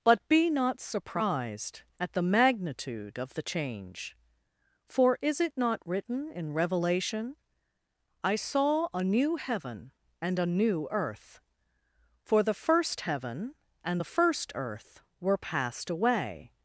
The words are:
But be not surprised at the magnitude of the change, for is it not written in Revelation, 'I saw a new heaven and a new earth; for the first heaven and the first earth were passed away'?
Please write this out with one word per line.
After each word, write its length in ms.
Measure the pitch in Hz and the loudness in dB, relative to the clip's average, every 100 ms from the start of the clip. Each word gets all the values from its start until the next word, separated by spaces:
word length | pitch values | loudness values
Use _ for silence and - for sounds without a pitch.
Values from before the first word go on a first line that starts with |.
But 240 | - 233 _ | 6 4 _
be 220 | 320 330 | 4 6
not 300 | 285 254 - | 2 0 -2
surprised 1040 | - 202 - - 214 147 120 104 - - _ _ | -6 -6 -4 -2 0 0 -2 -6 -10 -14 _ _
at 140 | 180 | -4
the 100 | 185 | 0
magnitude 960 | 175 208 262 233 175 127 - 113 104 101 | 2 4 4 2 -4 -6 -6 -6 -6 -8
of 160 | 127 | -6
the 80 | - | -6
change, 720 | - 175 143 107 92 - - - _ _ _ _ _ _ _ | -4 -4 -4 -6 -10 -12 -14 -16 _ _ _ _ _ _ _
for 300 | - 254 247 | 4 4 4
is 200 | 294 294 | -2 0
it 180 | 339 269 | -2 0
not 240 | 240 226 - | 0 -2 -2
written 460 | 185 - 247 294 | -4 -2 -6 -6
in 220 | 175 156 | -6 -4
Revelation, 840 | 151 170 175 175 180 - 220 233 294 _ _ _ _ _ _ _ _ | 0 0 2 2 0 -2 -6 -6 -10 _ _ _ _ _ _ _ _
'I 120 | 185 214 | -2 -2
saw 520 | - 277 277 302 330 | 0 0 2 2 0
a 100 | 180 | -2
new 320 | 185 214 294 330 | 2 2 2 -2
heaven 560 | - 214 127 110 123 _ _ _ | -2 -4 -4 -10 -14 _ _ _
and 180 | 175 180 | -4 0
a 60 | 175 | 0
new 420 | 175 226 175 151 | 2 2 0 -2
earth; 520 | 208 139 104 - - _ _ _ _ _ _ _ _ | -2 -2 -6 -16 -20 _ _ _ _ _ _ _ _
for 180 | - 214 | 2 4
the 120 | 208 | 4
first 480 | 208 - 330 320 - | -2 2 2 2 -4
heaven 540 | - 143 131 127 240 - _ _ | -4 -4 -4 -6 -8 -12 _ _
and 180 | 165 180 | -4 -2
the 60 | |
first 480 | - - 339 302 - | 0 2 2 2 -6
earth 480 | - 127 107 - - _ _ | -6 -6 -8 -14 -20 _ _
were 180 | 185 196 | -2 -2
passed 520 | - 147 123 - - | -2 -2 -2 -4 -6
away'? 600 | 170 233 226 120 80 - _ | 0 0 0 -2 -8 -14 _